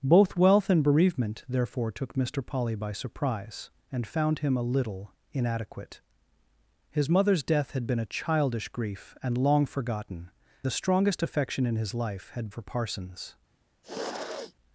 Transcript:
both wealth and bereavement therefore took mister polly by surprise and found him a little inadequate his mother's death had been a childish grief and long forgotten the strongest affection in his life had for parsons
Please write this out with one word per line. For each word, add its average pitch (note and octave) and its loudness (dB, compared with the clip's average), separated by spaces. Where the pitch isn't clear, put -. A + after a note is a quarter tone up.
both F3 6
wealth F#3+ 6
and E3+ 4
bereavement C#3+ 2
therefore B2 -2
took - -6
mister C3 -2
polly B2 -2
by G#2 -4
surprise A2 -6
and B2 -2
found D#3 0
him C3+ 2
a B2 -2
little A2+ -2
inadequate A#2 -4
his D3 0
mother's F#3 4
death D3 0
had B2+ -4
been A#2 0
a A2+ -2
childish C#3+ -2
grief - -6
and A#2+ -2
long C#3+ 4
forgotten G#2+ -6
the C3 0
strongest F#3+ 0
affection C#3 0
in A#2 0
his A2 -2
life A2 -4
had A2+ -6
for A2 -10
parsons G2 -6